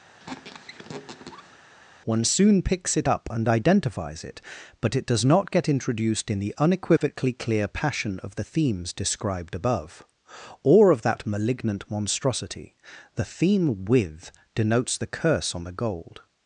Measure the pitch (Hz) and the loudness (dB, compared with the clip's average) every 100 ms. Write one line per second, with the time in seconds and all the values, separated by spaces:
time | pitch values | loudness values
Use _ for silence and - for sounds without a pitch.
0 | _ - 135 135 - - - - 120 135 | _ -20 -16 -16 -16 -20 -20 -20 -14 -14
1 | - - - - - - - - - - | -14 -18 -18 -20 -20 -20 -20 -20 -20 -12
2 | - 113 113 - 202 196 - 185 - 160 | -2 0 0 4 6 6 2 -2 -2 -2
3 | 143 113 - 113 113 117 131 202 123 - | 0 0 -2 -2 2 2 4 2 2 -6
4 | 78 78 69 - - - - _ 110 135 | -10 -10 -14 -16 -18 -20 -20 _ -2 -2
5 | - 117 123 175 - 180 156 139 - 113 | 0 2 4 4 2 0 2 0 -2 -2
6 | 113 107 - 101 104 - 156 185 - 160 | 0 -2 -2 -4 -4 0 0 0 2 2
7 | 139 - 131 120 - 110 101 - 151 - | 2 -2 -4 -2 -2 0 0 -2 -4 -2
8 | 107 92 98 - 104 165 147 92 85 - | -6 -6 -8 -8 -4 0 0 -2 -6 -6
9 | 98 - 107 92 85 90 117 117 78 - | -6 -4 -4 -6 -6 -4 -2 -2 -6 -18
10 | - _ _ - - - 131 190 196 127 | -20 _ _ -20 -20 -2 6 8 8 6
11 | 117 110 110 101 110 127 110 98 - 107 | 2 -2 -4 -2 -2 -2 -2 -4 -6 -4
12 | 104 - 139 - 95 - - _ - - | -4 -2 -2 -2 -8 -12 -14 _ -20 -20
13 | - - 110 - 170 202 160 98 95 127 | -10 -6 -6 0 2 4 2 0 2 2
14 | 87 80 - _ _ - 110 117 120 - | 2 -8 -20 _ _ -2 2 2 0 -6
15 | 113 - 165 117 - 90 87 90 113 87 | -6 -2 0 0 -2 -8 -10 -6 -6 -6
16 | - - _ _ | -10 -20 _ _